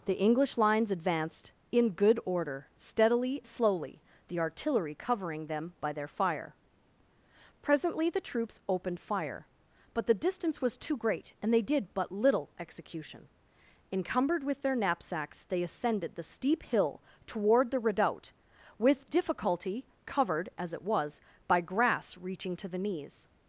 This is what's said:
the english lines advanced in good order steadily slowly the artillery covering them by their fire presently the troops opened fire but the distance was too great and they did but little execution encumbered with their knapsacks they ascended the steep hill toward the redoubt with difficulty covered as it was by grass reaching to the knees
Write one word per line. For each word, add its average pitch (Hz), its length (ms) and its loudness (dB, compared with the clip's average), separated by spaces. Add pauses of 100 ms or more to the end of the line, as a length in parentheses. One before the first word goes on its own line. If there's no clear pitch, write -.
the 190 120 0
english 240 400 4
lines 214 320 4
advanced 165 600 -2 (200)
in 240 200 4
good 208 340 4
order 151 500 -4
steadily 247 680 2
slowly 185 560 0 (280)
the 175 100 -4
artillery 165 560 0
covering 175 500 -4
them 156 340 -6
by 151 140 -4
their 147 140 -6
fire 165 500 -4 (1040)
presently 320 480 2
the 381 120 -2
troops - 460 -6
opened 180 320 -2
fire 160 480 -6 (460)
but 226 140 -2
the 233 80 6
distance 320 440 -2
was 247 160 0
too - 220 -4
great 208 460 -2
and 226 100 2
they 233 80 6
did 240 320 -2
but - 180 -4
little 202 480 2
execution 156 680 -12 (640)
encumbered 277 500 0
with 277 200 -4
their 269 120 0
knapsacks 175 680 -4
they 180 160 -2
ascended 175 540 -2
the 170 80 -8
steep - 400 -2
hill 190 400 0 (240)
toward 233 440 4
the 262 80 0
redoubt 208 540 0 (460)
with 262 320 4
difficulty 214 760 -2 (180)
covered 185 520 0
as 170 160 -4
it 143 100 -8
was 156 380 -2 (260)
by 180 140 4
grass 185 560 0
reaching 180 400 -6
to - 100 -8
the 180 120 -4
knees 180 500 -6 (200)